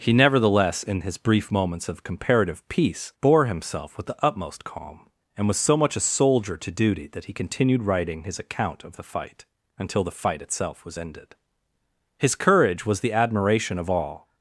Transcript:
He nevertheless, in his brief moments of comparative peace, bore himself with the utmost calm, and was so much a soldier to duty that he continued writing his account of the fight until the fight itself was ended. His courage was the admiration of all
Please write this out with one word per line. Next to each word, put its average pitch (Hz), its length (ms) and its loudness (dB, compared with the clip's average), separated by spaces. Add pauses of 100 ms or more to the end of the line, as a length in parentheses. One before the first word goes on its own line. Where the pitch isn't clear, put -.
He 117 120 4
nevertheless, 110 680 6
in 98 200 -2
his 95 180 -6
brief 110 340 2
moments 90 380 -2
of 82 140 -10
comparative 92 680 0
peace, - 500 -2
bore 151 240 6
himself 82 540 -6
with - 80 -10
the - 160 -8
utmost 98 420 -4
calm, 78 460 -16 (260)
and 101 100 -2
was 104 140 0
so 151 160 4
much 151 220 0
a - 80 -2
soldier 123 500 0
to 92 160 -10
duty 90 360 0
that - 180 -12
he 101 80 -14
continued 127 480 0
writing 85 420 -2
his 92 160 -8
account - 460 -6
of - 100 -18
the - 80 -16
fight - 400 -12 (340)
until 98 280 -2
the - 140 -10
fight 82 220 -4
itself - 440 -8
was 85 120 -12
ended. 82 400 -12 (840)
His 139 160 0
courage 139 500 2
was 104 160 0
the 113 120 -2
admiration 107 680 0
of 85 100 -6
all 80 400 -2 (120)